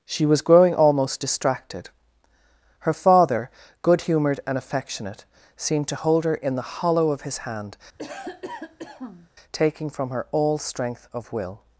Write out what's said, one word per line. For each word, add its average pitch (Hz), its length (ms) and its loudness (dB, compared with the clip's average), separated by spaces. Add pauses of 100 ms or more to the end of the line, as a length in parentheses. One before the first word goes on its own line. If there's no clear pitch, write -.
She - 200 -2
was 147 160 4
growing 175 340 8
almost 143 460 2
distracted. - 680 -6 (880)
Her 160 140 -2
father, 151 560 4 (320)
good 170 200 4
humoured 151 460 0
and 135 120 -4
affectionate, - 680 -8 (320)
seemed 147 320 -2
to 147 60 -6
hold 160 300 2
her 160 100 0
in 135 200 -4
the - 240 -8
hollow 165 300 2
of 143 140 -4
his 135 160 -10
hand, 104 380 -10 (1700)
taking 156 380 -2
from 131 220 -8
her 123 200 -6
all 151 280 -2
strength - 540 -8
of 120 200 -10
will. 98 300 -8 (160)